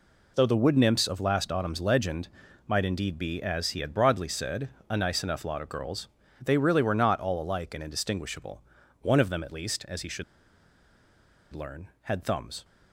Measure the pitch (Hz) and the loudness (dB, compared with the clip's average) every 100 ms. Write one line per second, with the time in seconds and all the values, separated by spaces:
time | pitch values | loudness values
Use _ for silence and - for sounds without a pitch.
0 | _ _ _ - 127 117 135 139 113 113 | _ _ _ 2 4 6 6 8 6 6
1 | - 92 98 98 - 90 90 82 92 127 | 0 0 2 2 0 -2 -2 -2 2 2
2 | 95 80 87 - - - - 101 95 90 | 2 -4 -6 -14 -20 -20 -2 0 2 0
3 | 98 80 85 85 95 85 - 90 73 80 | -2 -2 -6 -4 -4 -2 -4 -4 -6 2
4 | 127 104 87 - 65 92 135 - - 107 | 4 2 -4 -6 -4 -4 -8 -12 -6 -2
5 | 92 87 92 80 82 73 76 73 65 92 | 0 -2 -4 -4 -4 -8 -6 -8 -8 -10
6 | - _ _ _ 127 143 135 151 113 107 | -12 _ _ _ 0 2 4 4 4 4
7 | 117 98 95 87 80 95 85 80 78 76 | 4 2 0 -4 -2 -4 -6 -10 -8 -6
8 | - 98 76 - - 50 _ - _ _ | -4 -4 -6 -10 -12 -14 _ -20 _ _
9 | - 135 101 87 73 80 95 - - 87 | 2 4 4 -2 -6 -8 -6 -6 -6 -10
10 | 85 - 85 _ _ _ _ _ _ _ | -8 -10 -12 _ _ _ _ _ _ _
11 | _ _ _ _ _ 78 71 73 98 _ | _ _ _ _ _ -12 -12 -12 -18 _
12 | - 98 - 82 53 - - _ _ | -6 -4 -2 -4 -4 -16 -18 _ _